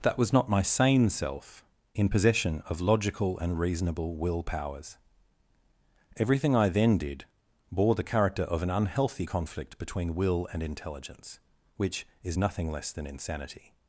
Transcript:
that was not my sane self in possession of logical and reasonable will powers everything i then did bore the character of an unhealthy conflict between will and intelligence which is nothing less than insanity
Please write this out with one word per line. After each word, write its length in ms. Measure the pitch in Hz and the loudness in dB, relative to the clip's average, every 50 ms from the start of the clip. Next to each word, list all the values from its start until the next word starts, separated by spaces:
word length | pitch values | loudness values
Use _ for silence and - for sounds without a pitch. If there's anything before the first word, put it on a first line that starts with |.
| - | 0
that 140 | 131 - | 0 2
was 160 | - 120 104 - | 2 2 4 4
not 160 | 127 - - | 2 4 4
my 120 | 104 98 | 2 2
sane 480 | 92 - - - 131 135 135 131 120 101 | 4 2 2 4 4 6 6 6 4 4
self 540 | - - 80 69 69 69 - - - - _ _ _ _ _ _ _ | 2 -2 -4 -4 -4 -8 -12 -16 -20 -20 _ _ _ _ _ _ _
in 160 | - 101 | 2 2
possession 540 | 95 101 104 90 113 110 - - 90 80 78 - | 4 4 6 6 6 4 4 0 -2 -2 -4 -4
of 120 | - 85 80 | -6 -6 -2
logical 580 | 90 95 110 110 101 104 - - 107 92 92 - | 2 2 2 4 2 -2 -2 0 -2 -2 -2 -2
and 200 | 82 87 87 82 | -2 -2 0 0
reasonable 560 | 85 90 90 82 92 85 82 85 80 82 85 | 0 0 0 0 -2 -2 -2 -2 -4 -6 -4
will 280 | 78 82 87 85 85 82 | -2 -2 -2 -2 -2 -4
powers 540 | - 82 76 73 71 71 71 76 - - _ _ _ _ _ _ _ _ _ _ _ _ _ _ _ _ _ _ _ _ _ _ _ - | -4 -6 -4 -6 -8 -10 -10 -14 -18 -20 _ _ _ _ _ _ _ _ _ _ _ _ _ _ _ _ _ _ _ _ _ _ _ -4
everything 400 | - 113 110 135 135 - 147 131 | -2 2 2 2 2 4 4 4
i 140 | 117 107 98 | 4 4 4
then 280 | 87 104 110 117 107 | 4 4 4 6 4
did 280 | 82 73 71 69 69 - _ _ _ _ _ _ _ _ _ | 4 2 -4 -8 -10 -14 _ _ _ _ _ _ _ _ _
bore 240 | 90 92 101 113 113 | 0 2 2 4 2
the 80 | - - | 2 0
character 400 | - - 110 101 92 - - 87 | 0 2 2 2 2 2 -2 -4
of 200 | - 85 80 85 | -2 -2 -2 -2
an 60 | 90 | 0
unhealthy 580 | 92 101 107 98 - 135 139 - - - 90 | 0 0 -2 0 0 0 -2 -2 -2 -6 -6
conflict 520 | - - 87 82 - - 82 73 - - _ | -4 -2 -4 -4 -4 -8 -10 -10 -10 -12 _
between 360 | - - - 95 87 85 80 | -12 -8 -6 -4 -4 -2 -2
will 320 | 85 98 95 90 87 90 - - | 0 0 2 2 0 -2 -4 -4
and 80 | 85 | -6
intelligence 760 | 80 78 76 - - 82 73 69 - - 73 - - - - _ _ _ _ _ _ _ _ | -4 -4 -6 -8 -8 -10 -10 -10 -12 -16 -18 -18 -18 -20 -20 _ _ _ _ _ _ _ _
which 300 | - 101 92 - - - - _ _ - | -4 -4 -4 -4 -8 -12 -14 _ _ -8
is 140 | 92 85 | -4 -2
nothing 360 | 92 98 98 - - 90 80 | 0 0 0 -2 -2 -4 -4
less 200 | 76 73 - - | -4 -6 -8 -10
than 160 | - - 73 | -10 -8 -10
insanity 680 | 71 69 65 - - 80 73 69 67 - - - _ _ _ _ | -10 -10 -10 -8 -8 -8 -8 -8 -12 -14 -20 -20 _ _ _ _